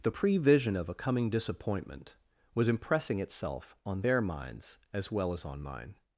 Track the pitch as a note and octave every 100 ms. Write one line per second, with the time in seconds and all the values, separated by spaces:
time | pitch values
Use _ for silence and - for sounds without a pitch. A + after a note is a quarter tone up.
0 | A2+ - G3+ G3 C#3 C#3+ A#2 F#2+ F2 -
1 | C#3 B2+ A#2 A2 - F2+ - G2 - C#2
2 | - - _ _ _ A#2 A2+ A#2 - D#3
3 | - G2+ F#2+ - D#2+ C2+ - - G2+ F#2+
4 | A2+ B2+ G2+ D2+ B1+ A1+ - - _ G2+
5 | F#2 G#2+ F#2 F2 - C#2+ C#2+ B1+ B1 G2+
6 | _